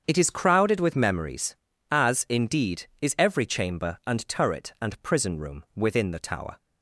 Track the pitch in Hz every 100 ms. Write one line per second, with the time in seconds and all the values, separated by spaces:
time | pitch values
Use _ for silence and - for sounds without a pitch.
0 | - 160 165 - 190 180 202 202 170 135
1 | 110 90 78 62 - - _ _ _ 147
2 | 123 127 - 120 117 156 107 85 - _
3 | 147 - 196 175 117 - 90 87 85 87
4 | - 117 - - 131 78 - _ 110 -
5 | - 160 98 80 73 71 - - 110 117
6 | 98 80 - 76 69 - _ _